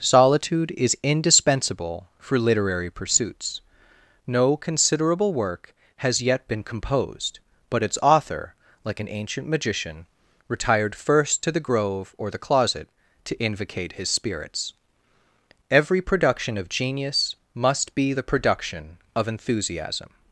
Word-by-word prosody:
Solitude 150 +6 +5
is 125 -8 +1
indispensable 135 - +4
for 135 - -1
literary 100 -6 +1
pursuits. 85 - 0 0.6
No 125 +4 +3
considerable 165 +4 +2
work 95 - -5 0.2
has 125 -1 +1
yet 130 +1 0
been 110 -3 -5
composed, 105 -3 -4 0.3
but - - 0
its - - -1
author, - - +3 0.3
like - - -6
an 105 - -6
ancient 105 +8 -7
magician, 100 - -3 0.4
retired 105 -2 +1
first 150 +2 +2
to 165 - 0
the 170 - -1
grove 105 - -2
or - - -6
the - - -7
closet, - - +1 0.4
to - - -6
invocate 95 -5 -4
his - - -6
spirits. - - -2 1.0
Every 150 +7 +5
production 165 - +1
of 95 -3 -7
genius 130 -6 0 0.2
must 130 +3 +1
be 135 -1 0
the 130 -2 -3
production 85 +1 -2 0.2
of 115 0 0
enthusiasm. 105 -8 -4
125 Hz, 125 wpm, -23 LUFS, 100-145 Hz, 1.0 s, Solitude